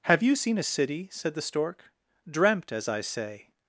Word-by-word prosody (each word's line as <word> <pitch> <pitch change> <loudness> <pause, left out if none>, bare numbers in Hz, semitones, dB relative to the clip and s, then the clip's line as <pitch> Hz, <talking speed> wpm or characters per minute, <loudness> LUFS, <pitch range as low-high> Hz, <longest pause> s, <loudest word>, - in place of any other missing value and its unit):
"Have 170 +5 +6
you 270 +4 +6
seen 230 -6 +1
a 180 - -1
city?" 150 +8 -1
said 165 -3 -4
the 155 - -5
stork. 155 +4 -4 0.4
"dreamt, 185 - +3
as 110 0 -4
I 105 -2 -1
say." 105 -1 -7
160 Hz, 195 wpm, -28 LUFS, 130-190 Hz, 0.4 s, Have